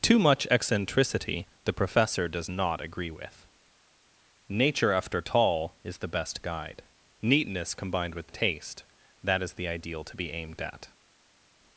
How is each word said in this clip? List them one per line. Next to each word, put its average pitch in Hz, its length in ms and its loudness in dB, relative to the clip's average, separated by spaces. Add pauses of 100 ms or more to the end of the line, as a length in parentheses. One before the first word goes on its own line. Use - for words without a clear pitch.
Too 233 160 6
much 156 320 6
eccentricity 104 960 2 (180)
the 95 80 2
professor 101 540 2
does 82 220 -4
not 90 320 -2
agree 85 300 -6
with. - 360 -14 (1040)
Nature, 113 440 4
after 92 280 0
tall, 87 640 2
is 90 140 -8
the 92 100 -8
best 82 340 -6
guide; 82 420 -8 (380)
neatness 107 540 0
combined 87 400 -4
with 85 160 -10
taste, - 540 -4 (400)
that 92 180 0
is 87 120 -6
the 90 120 -6
ideal 82 380 -6
to - 120 -14
be 85 140 -6
aimed 82 300 -10
at. - 280 -10 (880)